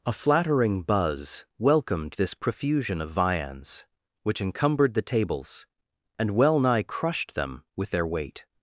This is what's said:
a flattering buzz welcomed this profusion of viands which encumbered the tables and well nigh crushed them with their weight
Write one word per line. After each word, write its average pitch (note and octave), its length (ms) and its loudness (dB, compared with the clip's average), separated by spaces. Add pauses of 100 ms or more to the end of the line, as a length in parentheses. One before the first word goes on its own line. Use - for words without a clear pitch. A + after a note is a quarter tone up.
a A#2+ 100 0
flattering C#3+ 680 2
buzz D#2+ 640 0 (140)
welcomed A2 560 2
this F#2+ 180 0
profusion B2 680 -2
of D#2 80 -6
viands D#2 760 -2 (380)
which G#2+ 180 -2
encumbered C#3 520 2
the A2 80 0
tables E2 680 -2 (500)
and G#2 200 0
well D3 240 4
nigh A#2+ 220 2
crushed - 520 -4
them C2+ 300 -6 (100)
with F#2+ 160 -4
their F2 160 0
weight D#2+ 380 -6 (180)